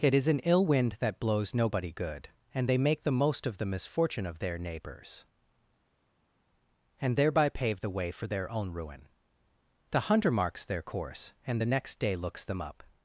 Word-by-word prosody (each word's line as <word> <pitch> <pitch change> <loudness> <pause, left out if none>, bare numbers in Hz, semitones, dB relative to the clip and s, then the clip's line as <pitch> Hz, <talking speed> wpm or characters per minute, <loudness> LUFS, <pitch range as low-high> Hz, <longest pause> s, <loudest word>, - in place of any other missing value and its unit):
It 140 -2 +6
is 140 +1 +4
an 155 -3 +4
ill 175 +7 +5
wind 125 - +3
that 110 -6 -1
blows 105 -3 0
nobody 105 -7 +1
good, - - -7 0.3
and 130 -2 0
they 130 0 +4
make 150 +3 +3
the 150 - +1
most 140 +3 +2
of 115 -8 -3
the 110 - -2
misfortune 105 - -1
of 85 -2 -8
their 90 -2 -3
neighbors; 85 -2 -9 1.8
and 130 -3 +1
thereby 150 +1 +5
pave 110 -8 -2
the 105 - -3
way 90 -2 -3
for 115 - -7
their 95 -3 -3
own 110 -5 -4
ruin. 80 -6 -10 0.8
The - - +1
hunter 215 -1 +5
marks 90 -7 0
their - - -4
course - - -6
and 120 -2 -1
the 115 - +1
next 135 +2 0
day 105 -3 +1
looks 90 -1 -5
them 95 -2 -5
up. 75 -2 -10
115 Hz, 190 wpm, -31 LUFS, 95-135 Hz, 1.8 s, It